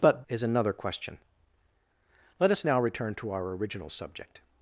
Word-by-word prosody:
But 140 -4 +7
is 120 -1 -3
another 115 -3 +3
question: - - -6 1.2
let 190 +2 +6
us 195 -3 +2
now 135 -5 +5
return 115 -2 -1
to 110 -3 -6
our 95 -1 -3
original 105 +2 -5
subject. - - -8
115 Hz, 155 wpm, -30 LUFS, 105-130 Hz, 1.2 s, But